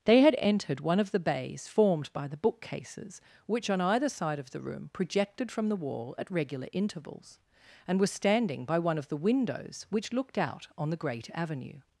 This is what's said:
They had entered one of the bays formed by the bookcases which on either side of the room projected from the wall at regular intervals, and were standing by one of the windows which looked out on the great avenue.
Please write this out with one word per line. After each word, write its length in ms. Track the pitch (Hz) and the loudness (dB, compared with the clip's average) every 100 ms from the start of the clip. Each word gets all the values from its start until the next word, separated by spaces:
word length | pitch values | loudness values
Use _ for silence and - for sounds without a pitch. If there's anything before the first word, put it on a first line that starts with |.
They 160 | - 247 | 8 10
had 140 | 294 - | 8 6
entered 400 | 202 208 - 139 | 2 2 0 -2
one 200 | 156 185 | 2 2
of 120 | 202 | 2
the 80 | 196 | 0
bays 480 | 165 139 131 143 - | 0 -2 -4 -10 -2
formed 440 | - 214 160 143 | 4 4 4 -2
by 160 | - 143 | -6 -6
the 100 | 147 | 0
bookcases 840 | 233 - - - - - - - - - | 0 0 -10 -10 -10 -14 -14 -16 -20 -18
which 240 | - 233 - | -4 -2 0
on 100 | 190 | 2
either 300 | 180 233 285 | 4 2 0
side 300 | - 160 147 | -2 -2 -2
of 100 | 127 | -6
the 100 | 143 | -8
room 300 | 135 - 151 | -8 -8 -10
projected 580 | - 180 196 196 - 240 | -4 0 0 0 -4 -6
from 180 | - 214 | -2 -2
the 60 | |
wall 400 | 208 143 120 120 - | -2 -4 -6 -8 -8
at 140 | - | -4
regular 360 | 175 139 135 - | -4 -4 -6 -6
intervals, 680 | 185 208 160 - - - - _ _ - - - | -4 -4 -4 -12 -14 -18 -20 _ _ -20 -16 -2
and 120 | 190 | 2
were 80 | 190 | 2
standing 580 | - 196 220 214 127 | 2 2 2 2 -4
by 140 | 123 165 | 0 0
one 180 | 170 156 | 2 -2
of 120 | 135 | -2
the 80 | 147 | -2
windows 680 | 180 269 214 123 - - - | 2 2 2 -4 -8 -14 -4
which 220 | 214 - | -4 -2
looked 280 | 240 262 - | -4 -2 -2
out 280 | 147 110 - | -2 -4 -14
on 140 | - 151 | -4 -2
the 80 | 165 | -2
great 320 | 151 120 - | -4 -6 -8
avenue. 460 | - 170 143 123 139 _ _ | -8 -6 -6 -8 -16 _ _